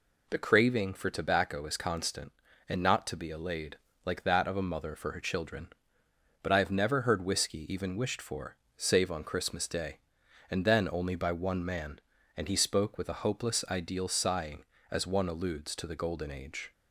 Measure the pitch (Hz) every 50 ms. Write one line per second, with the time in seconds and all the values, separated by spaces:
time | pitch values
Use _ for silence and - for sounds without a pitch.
0 | _ _ _ _ _ _ - - - - 113 107 117 123 123 113 98 95 95 -
1 | - 92 - - 82 92 90 85 90 - - 71 73 76 - - - 90 85 82
2 | 73 - - 71 69 69 _ _ _ _ - _ _ - 101 92 87 92 101 -
3 | - - - 82 82 80 80 80 82 90 87 80 78 73 - - _ _ _ _
4 | _ 90 92 - _ 95 90 90 - - 95 98 95 90 85 78 78 78 78 -
5 | - 76 - 87 - - - 87 82 - - 71 87 - - _ _ _ _ _
6 | _ _ _ _ _ _ _ _ - - 95 98 95 87 98 98 101 113 143 135
7 | 120 123 110 92 87 95 98 - - - - 80 78 76 92 92 98 92 92 101
8 | 127 127 - - - - - 69 64 - - _ _ _ _ _ - - - 92
9 | 92 90 85 78 76 - - 90 - - - 85 - - - 85 82 76 - _
10 | _ _ _ _ _ _ - - - - 90 95 87 110 113 113 - 78 73 87
11 | 90 92 92 87 90 87 87 85 90 95 92 92 87 90 90 85 76 76 78 -
12 | _ _ _ _ _ _ _ - 85 95 95 - - - - 101 101 107 - -
13 | 85 - 85 - - 107 104 - - 117 - - - - 95 92 85 - 95 92
14 | 92 90 - - - 92 90 90 80 76 73 - - _ _ _ _ _ - -
15 | - 90 92 98 95 90 82 82 92 90 80 73 76 - - - - 80 82 73
16 | 87 85 82 78 76 73 69 67 67 73 - - - - _ _ _ _